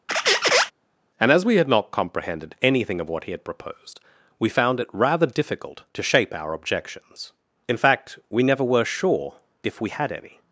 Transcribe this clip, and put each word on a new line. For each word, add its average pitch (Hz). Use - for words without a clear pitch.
And 117
as 180
we 233
had 165
not 113
comprehended 85
anything 123
of 82
what 82
he 95
had 87
proposed, -
we 113
found 123
it 120
rather 147
difficult 123
to 101
shape 120
our 78
objections; -
in 120
fact, -
we 110
never 135
were 120
sure 85
if -
we 104
had 143
any. -